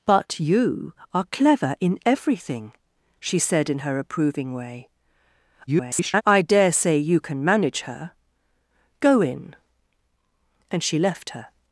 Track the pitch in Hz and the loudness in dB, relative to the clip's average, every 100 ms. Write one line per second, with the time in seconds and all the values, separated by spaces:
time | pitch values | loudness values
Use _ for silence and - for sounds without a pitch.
0 | - 196 - - 151 208 226 - - _ | 4 2 2 -6 0 2 2 -2 -8 _
1 | - 180 190 - 285 285 135 143 180 185 | -6 -4 -4 2 4 4 0 0 -2 0
2 | 240 269 - 220 - 120 110 _ _ _ | 0 0 0 -2 -4 -10 -10 _ _ _
3 | _ _ - 180 - 170 147 139 143 135 | _ _ -4 -2 2 0 0 -2 -2 -4
4 | 135 - 151 143 131 127 120 120 131 _ | -4 0 0 0 -6 -8 -10 -14 -18 _
5 | _ _ _ _ _ _ - 151 123 120 | _ _ _ _ _ _ -2 -2 0 -6
6 | - 196 208 202 170 202 185 165 180 151 | -2 0 4 2 4 4 4 2 0 0
7 | 151 175 - 139 151 214 156 - - 120 | 2 0 0 -4 0 2 0 -4 -10 -12
8 | 165 _ _ _ _ _ _ _ _ _ | -14 _ _ _ _ _ _ _ _ _
9 | 285 262 147 127 - - _ _ _ _ | 4 4 2 -4 -12 -20 _ _ _ _
10 | _ _ _ _ _ _ _ 175 - 156 | _ _ _ _ _ _ _ -4 -2 0
11 | 185 170 - 123 - _ _ | 0 -2 -12 -14 -16 _ _